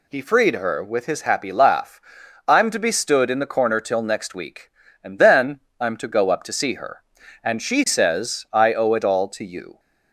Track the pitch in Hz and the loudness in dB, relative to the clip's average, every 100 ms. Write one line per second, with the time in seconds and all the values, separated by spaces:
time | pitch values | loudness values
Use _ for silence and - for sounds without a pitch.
0 | _ 139 131 233 214 107 92 76 98 117 | _ -12 0 2 2 0 -2 -4 -4 -6
1 | 139 147 123 101 95 95 131 76 - - | -6 -6 -2 -2 -2 4 4 4 -4 -20
2 | _ - - - - 156 220 220 226 - | _ -20 -20 -8 2 4 2 -2 -4 -4
3 | - 143 127 131 139 - 120 110 - 113 | 0 2 2 -2 -4 -2 0 -2 -2 -4
4 | 113 107 - 95 76 - _ _ _ _ | -2 -4 -6 -12 -12 -16 _ _ _ _
5 | 98 98 208 151 127 147 _ _ 120 113 | -18 4 6 6 2 -8 _ _ -6 -6
6 | 120 113 98 87 - - 139 101 - - | -2 0 2 0 -4 -6 -6 -6 -12 -18
7 | _ _ - - 117 113 - 269 277 - | _ _ -20 -8 -6 -6 -2 -2 0 2
8 | 92 82 120 - - 110 113 110 110 110 | 2 0 -6 -10 -4 2 2 2 0 2
9 | 107 95 95 - 101 87 50 - _ _ | 2 0 -2 -8 -12 -12 -14 -20 _ _
10 | _ | _